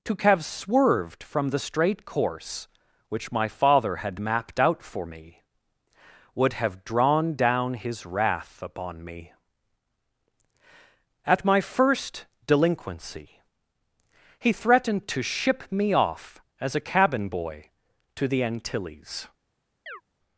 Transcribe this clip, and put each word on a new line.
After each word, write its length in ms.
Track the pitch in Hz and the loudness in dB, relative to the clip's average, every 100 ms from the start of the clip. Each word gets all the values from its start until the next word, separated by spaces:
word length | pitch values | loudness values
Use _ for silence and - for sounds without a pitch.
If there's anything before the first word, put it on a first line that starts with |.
To 120 | - 208 | -6 2
have 220 | 208 185 | 4 4
swerved 760 | 151 - - 247 262 117 82 - | 0 -12 0 4 4 2 -2 -12
from 260 | - 151 143 | -4 -2 0
the 100 | 131 | -2
straight 460 | - - 175 208 | -4 0 0 0
course 640 | - 151 101 80 - - - _ _ _ _ | -6 -2 -2 -2 -12 -14 -14 _ _ _ _
which 240 | 110 - | -8 -4
my 160 | 120 110 | -2 -2
father 480 | - 139 143 113 87 | 2 4 4 2 -4
had 240 | 104 95 | -6 -6
mapped 420 | 107 113 - - | -2 -4 -2 2
out 220 | 139 165 | 2 2
for 240 | - 104 85 | -8 -8 -8
me, 360 | 82 80 _ _ _ _ _ _ _ - - _ | -12 -20 _ _ _ _ _ _ _ -20 -20 _
would 200 | - 131 | 0 0
have 300 | - 113 92 | 2 -2 -2
drawn 500 | - 117 131 151 165 | -2 2 4 4 0
down 380 | 143 120 123 127 | 2 2 2 -2
his 300 | 123 120 117 | -4 -6 -8
wrath 580 | 87 92 107 87 - - | -6 0 0 0 -6 -14
upon 400 | 90 - 90 82 | -12 -8 -10 -10
me; 300 | 85 85 82 _ _ _ _ _ _ _ _ _ _ _ _ _ _ - _ _ _ _ | -12 -14 -16 _ _ _ _ _ _ _ _ _ _ _ _ _ _ -20 _ _ _ _
at 200 | - 185 | 0 2
my 160 | 196 196 | 4 2
first 680 | - - 262 262 - - - _ | 0 2 2 2 -6 -16 -20 _
delinquency, 960 | - 147 170 170 - 82 - 80 76 _ _ _ _ _ _ _ _ _ _ _ | 0 2 4 0 -8 -12 -12 -16 -16 _ _ _ _ _ _ _ _ _ _ _
he 120 | 240 | 0
threatened 540 | - 220 247 240 202 - | 0 4 4 4 -4 -2
to 160 | 135 | -6
ship 480 | 117 - - 262 - | -4 -2 0 -2 -4
me 240 | 196 208 | -2 2
off 460 | 165 95 80 - - _ _ | 2 2 -2 -16 -20 _ _
as 140 | 131 | -4
a 120 | 151 - | -4 0
cabin 420 | 185 190 123 101 | 2 4 2 -4
boy 420 | 92 82 76 - _ _ _ _ - | -4 -6 -10 -18 _ _ _ _ -4
to 100 | 135 | -2
the 160 | 131 | 0
Antilles. 840 | 117 113 - 113 87 76 - - - _ _ _ _ _ - - _ _ _ | -2 -4 -6 -6 -6 -12 -14 -14 -14 _ _ _ _ _ -20 -20 _ _ _